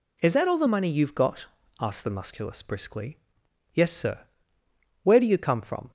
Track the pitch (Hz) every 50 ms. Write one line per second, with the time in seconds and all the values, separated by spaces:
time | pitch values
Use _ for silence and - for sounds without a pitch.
0 | _ _ _ _ - 170 170 277 359 370 359 311 320 254 214 202 190 175 147 147
1 | 147 135 - - 127 131 - - - - _ _ _ _ _ _ 113 107 98 -
2 | - 107 101 98 92 - - - 107 - - - - - 104 95 - - - 107
3 | 104 131 - _ _ _ _ _ _ _ _ _ _ _ _ 160 170 165 - -
4 | - 110 98 - - _ _ _ _ _ _ _ _ _ _ _ _ _ _ _
5 | _ 185 214 247 247 226 196 170 - 147 127 113 - - - - - 123